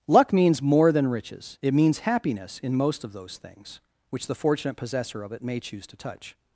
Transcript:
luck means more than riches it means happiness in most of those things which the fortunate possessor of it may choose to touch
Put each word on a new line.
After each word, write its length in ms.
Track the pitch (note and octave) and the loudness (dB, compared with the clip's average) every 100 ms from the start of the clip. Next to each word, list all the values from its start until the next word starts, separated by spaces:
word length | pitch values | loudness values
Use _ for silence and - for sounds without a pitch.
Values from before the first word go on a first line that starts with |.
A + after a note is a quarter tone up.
| - | 6
luck 260 | F#3+ C4+ | 6 6
means 300 | F#3+ F3+ C#3 | 4 4 4
more 280 | C#3 D3 E3 | 2 4 6
than 160 | D3+ C3+ | 4 0
riches 520 | A#2 - F#2 - - | -4 -8 -18 -18 -6
it 120 | C#3 | 0
means 260 | C#3 D#3 D3 | 4 4 2
happiness 600 | - A#3+ E3 G#2 F#2 - | -2 -2 -4 -6 -10 -10
in 160 | C3 | -4
most 280 | C3 C#3+ D3 | -2 -2 -4
of 100 | A2 | -12
those 240 | G2 F#2 - | -14 -16 -18
things 440 | F2+ F#2 G2+ - _ _ _ | -20 -20 -20 -20 _ _ _
which 180 | C3 - | -10 -8
the 80 | |
fortunate 380 | B2+ D#3 D3 C#3 | -2 0 0 -4
possessor 480 | B2 A#2+ C3 A#2+ G#2+ | -8 -6 -6 -6 -10
of 100 | G2+ | -12
it 120 | A2+ | -10
may 160 | A#2+ B2 | -8 -8
choose 260 | - G#2 - | -10 -16 -16
to 80 | |
touch 400 | - B2+ F2+ - _ _ | -16 -14 -14 -20 _ _